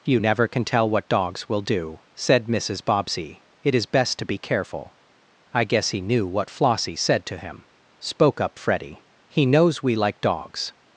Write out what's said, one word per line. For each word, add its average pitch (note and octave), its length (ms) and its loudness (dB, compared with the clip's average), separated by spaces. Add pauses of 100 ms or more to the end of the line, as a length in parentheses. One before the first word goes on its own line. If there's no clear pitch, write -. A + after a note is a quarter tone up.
"You C3 160 4
never A2 300 2
can A#2+ 160 -2
tell A2+ 260 2
what G#2+ 220 -2
dogs F#2 400 -2
will G#2 120 -2
do," E2 400 -4 (120)
said A#2+ 340 0
Missus G#2+ 340 -4
Bobbsey. G2 640 -4 (200)
"It C#3+ 100 2
is A#2 140 0
best - 320 0
to G#2 80 -8
be G2+ 100 -4
careful." F2 560 -6 (580)
"I A#2+ 120 2
guess G#2+ 260 0
he G2 120 -4
knew G#2 260 0
what F#2+ 240 -4
Flossie A2+ 440 0
said A#2 300 0
to F#2+ 120 -8
him," E2+ 280 -14 (320)
spoke - 420 2
up - 200 -2
Freddie. D#2 420 -4 (260)
"He C#3+ 200 0
knows D#3 340 4
we B2 140 0
like G#2 260 0
dogs." - 500 -4 (240)